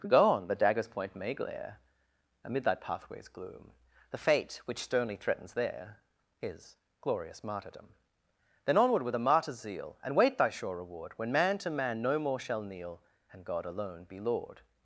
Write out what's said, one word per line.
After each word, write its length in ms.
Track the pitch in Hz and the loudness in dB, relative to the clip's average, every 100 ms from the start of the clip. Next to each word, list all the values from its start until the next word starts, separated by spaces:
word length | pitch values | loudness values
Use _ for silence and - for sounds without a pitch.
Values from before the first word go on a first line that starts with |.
| 104 | 6
Go 220 | 127 208 | 6 8
on, 180 | 123 90 | 4 0
the 80 | |
dagger's 320 | 101 104 110 110 | 4 4 4 -2
point 280 | - 95 | -4 -6
may 200 | 95 101 | -6 -6
glare 440 | 135 - - - - _ _ _ _ _ _ | -4 -6 -6 -10 -12 _ _ _ _ _ _
Amid 200 | - 131 | -6 0
thy 100 | 117 | 0
pathway's 540 | 95 - 90 - - - | 0 -4 -8 -8 -14 -14
gloom; 460 | - 92 - - _ _ _ _ | -12 -12 -12 -20 _ _ _ _
The 80 | 123 | -2
fate 420 | - 147 - - | 2 2 0 -12
which 160 | - 120 | -8 -8
sternly 340 | - 127 120 | 0 0 0
threatens 380 | 98 - - 85 | -2 -2 -2 -2
there 480 | - 117 - 101 107 _ _ _ _ | -4 -4 -4 -12 -16 _ _ _ _
Is 340 | 110 82 - _ _ _ | -10 -10 -18 _ _ _
glorious 420 | 143 104 82 - | -4 -2 -4 -10
martyrdom! 460 | 110 104 - - - _ _ _ _ _ _ _ | -6 -6 -8 -16 -20 _ _ _ _ _ _ _
Then 140 | - 170 | 4 6
onward 240 | 247 214 | 6 4
with 100 | 123 | 2
a 60 | 117 | 2
martyr's 400 | 123 156 160 120 | 6 4 4 -8
zeal; 400 | 107 90 73 - | -8 -8 -8 -8
And 120 | 131 | 0
wait 240 | 143 262 269 | 6 4 6
thy 100 | 123 | 2
sure 280 | - 107 90 | 2 -6 -6
reward 360 | 90 85 85 - | -8 -10 -10 -6
When 140 | 113 | 0
man 280 | 139 185 202 | 2 2 0
to 100 | 175 | -4
man 320 | 147 127 113 | -2 -2 0
no 160 | 120 151 | 0 0
more 220 | 147 131 | 0 -4
shall 240 | - 110 | -2 -4
kneel, 400 | 101 92 87 85 _ _ _ | -4 -8 -8 -10 _ _ _
And 140 | 95 | -14
God 180 | 90 85 | -4 -4
alone 420 | 87 90 101 85 | -4 -6 -6 -8
be 140 | 87 95 | -12 -4
Lord! 420 | 110 113 - - _ _ | 0 -2 -4 -16 _ _